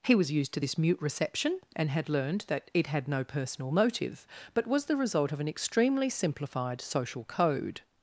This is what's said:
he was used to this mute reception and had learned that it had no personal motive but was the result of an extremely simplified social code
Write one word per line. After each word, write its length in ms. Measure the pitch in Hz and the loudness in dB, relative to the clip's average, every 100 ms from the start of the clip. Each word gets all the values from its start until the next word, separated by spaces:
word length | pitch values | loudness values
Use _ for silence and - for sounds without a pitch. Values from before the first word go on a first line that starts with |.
he 120 | - | 6
was 160 | 233 147 | 4 6
used 200 | 151 135 | 0 0
to 60 | - | -2
this 220 | 143 - | -2 2
mute 220 | 160 180 | 2 2
reception 580 | 151 - 156 - 302 370 - | -2 -2 -4 -2 -2 -2 -6
and 140 | - 156 | -2 0
had 180 | 156 156 | 0 0
learned 380 | 147 135 202 - | 0 0 -4 -2
that 240 | 143 - | -4 0
it 140 | 175 147 | 0 2
had 220 | 147 135 | -2 0
no 160 | 139 | -2
personal 480 | 127 147 127 - 131 | -2 -4 -6 -6 0
motive 520 | 165 233 - - - - - - | 2 2 2 -6 -6 -18 -20 -4
but 100 | - | -2
was 200 | 226 277 | 0 -2
the 100 | 277 | 0
result 380 | 285 254 165 143 | 0 2 2 0
of 80 | 143 | 0
an 80 | 147 | -4
extremely 600 | - - - 247 269 269 | -4 -2 2 4 2 0
simplified 720 | - 160 - 147 127 127 123 | 0 -2 -2 -4 -2 -2 -4
social 440 | - 139 123 127 | -2 -2 -2 -8
code 560 | 113 - 170 135 104 - _ _ | -8 2 2 2 -4 -8 _ _